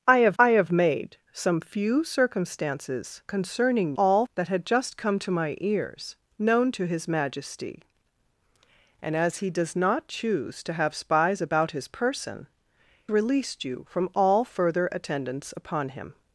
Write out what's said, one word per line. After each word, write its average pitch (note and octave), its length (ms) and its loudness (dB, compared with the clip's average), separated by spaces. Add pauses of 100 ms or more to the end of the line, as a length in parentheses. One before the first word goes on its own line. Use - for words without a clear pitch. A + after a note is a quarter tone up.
I B3+ 120 8
have G#3+ 200 6
I A#3+ 120 8
have F#3+ 200 4
made E3+ 460 2 (140)
some E3+ 300 0
few A3 420 0
circumstances D#3 1200 -4
concerning G3+ 680 0
all G3+ 380 4
that F3 140 -4
had F3+ 180 -2
just B3+ 300 0
come G3+ 240 -2
to G3 100 -6
my E3 300 -2
ears F#3+ 560 -4 (220)
known A#3 340 2
to F#3+ 140 -4
his E3 220 -4
Majesty; C#3+ 760 -6 (1200)
and D#3 160 -4
as E3 220 0
he G3 120 -2
does E3+ 240 -2
not F#3+ 340 0
choose - 560 -4
to E3+ 100 -6
have D#3 200 0
spies E3 460 2
about D#3+ 320 0
his C#3 160 -8
person, A#3+ 580 -6 (640)
released A3+ 540 0
you B2+ 240 -8
from F3+ 260 -2
all G3+ 300 4
further F3 480 0
attendance C#3 640 -6
upon C#3+ 340 -4
him." - 260 -14 (180)